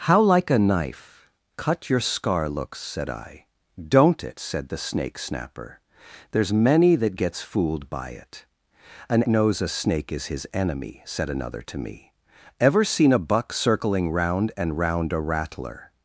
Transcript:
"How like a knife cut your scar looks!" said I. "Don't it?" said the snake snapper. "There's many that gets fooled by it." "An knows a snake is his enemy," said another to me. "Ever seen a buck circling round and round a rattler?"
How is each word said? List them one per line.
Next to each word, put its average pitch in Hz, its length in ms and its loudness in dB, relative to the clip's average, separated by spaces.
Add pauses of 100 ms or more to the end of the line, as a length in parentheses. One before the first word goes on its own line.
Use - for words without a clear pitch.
"How 175 140 4
like 185 300 4
a 135 80 4
knife 92 720 -2 (280)
cut - 300 -4
your 127 120 2
scar 87 500 -2
looks!" 71 300 -6
said - 280 -8
I. 57 380 -12 (340)
"Don't 135 440 4
it?" - 160 -12
said 71 300 -8
the 80 80 -6
snake - 420 -6
snapper. 60 600 -10 (520)
"There's 101 200 0
many 151 440 6
that 110 260 -2
gets 87 220 -4
fooled 78 440 -2
by 65 220 -10
it." - 380 -18 (600)
"An 117 180 4
knows 110 360 2
a 85 60 -2
snake 78 440 -2
is 71 140 -6
his 71 260 -8
enemy," 69 540 -4
said 76 240 -6
another 60 320 -6
to - 160 -10
me. 53 340 -12 (460)
"Ever 151 260 4
seen 147 280 4
a 120 60 4
buck 104 320 -2
circling 98 600 0
round 87 480 0
and 80 180 -2
round 82 340 0
a 82 80 -2
rattler?" 76 720 -6 (140)